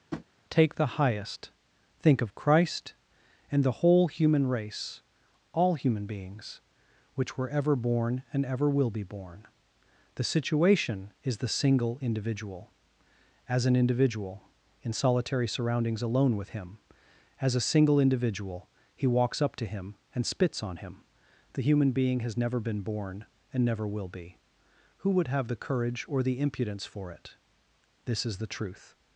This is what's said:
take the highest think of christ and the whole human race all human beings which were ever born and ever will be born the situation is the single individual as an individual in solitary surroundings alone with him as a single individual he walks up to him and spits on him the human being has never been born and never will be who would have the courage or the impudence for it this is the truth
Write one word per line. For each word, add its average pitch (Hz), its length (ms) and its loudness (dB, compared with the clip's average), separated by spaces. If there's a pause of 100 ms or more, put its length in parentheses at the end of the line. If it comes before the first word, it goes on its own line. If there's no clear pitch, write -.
(500)
take - 260 2
the 147 200 -2
highest 113 560 -2 (480)
think 143 220 6
of 110 140 -6
christ - 580 2 (580)
and 143 120 2
the 131 200 0
whole 175 240 6
human 156 400 2
race 110 540 -6 (520)
all 175 220 2
human 110 320 0
beings 98 540 -12 (540)
which - 220 -2
were 127 120 -2
ever 147 260 2
born 120 480 0 (100)
and 139 140 0
ever 135 240 0
will 139 200 2
be 107 120 -4
born 95 440 -12 (680)
the 127 80 -4
situation 151 880 0 (120)
is 123 140 -2
the 123 100 -4
single 127 520 2
individual 107 720 -4 (800)
as 123 160 0
an 127 100 4
individual 120 680 2 (400)
in 117 100 -6
solitary 123 560 0
surroundings 117 540 -2
alone 120 340 2
with 101 140 -6
him 98 280 -12 (640)
as 131 140 0
a 123 160 -2
single 147 280 6
individual 113 680 0 (260)
he - 120 -4
walks 123 340 0
up 143 160 0
to 117 100 -6
him 98 300 -8 (180)
and 123 120 -2
spits - 360 -2
on 92 140 -6
him 95 280 -14 (500)
the 131 80 -4
human 143 300 4
being 127 280 0
has 113 160 -4
never 120 240 0
been 104 220 -4
born 101 420 -6 (300)
and 127 100 2
never 110 240 0
will 101 200 -6
be 87 280 -12 (600)
who 196 120 0
would 185 180 2
have 131 200 0
the 117 80 -4
courage 120 520 -2
or 135 160 0
the 127 160 0
impudence 113 440 -2
for 95 280 -10
it - 240 -20 (680)
this 120 200 -4
is 101 120 -4
the 107 100 -6
truth - 480 -10 (200)